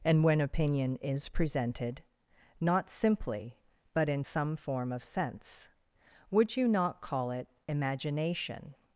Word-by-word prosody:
And 160 -1 +6
when 155 -2 +6
opinion 140 -3 +1
is 140 +2 -3
presented, 125 -6 -1 0.6
not 175 +3 +3
simply, 120 - +1 0.4
but 160 -2 +3
in 140 -1 0
some 150 +2 0
form 130 -5 -3
of 125 -1 -6
sense, - - -4 0.6
would 220 +4 +4
you 255 -1 +4
not 180 -6 +2
call 130 -3 -2
it 125 0 -5 0.2
imagination 150 +2 -2
145 Hz, 125 wpm, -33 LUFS, 130-165 Hz, 0.6 s, And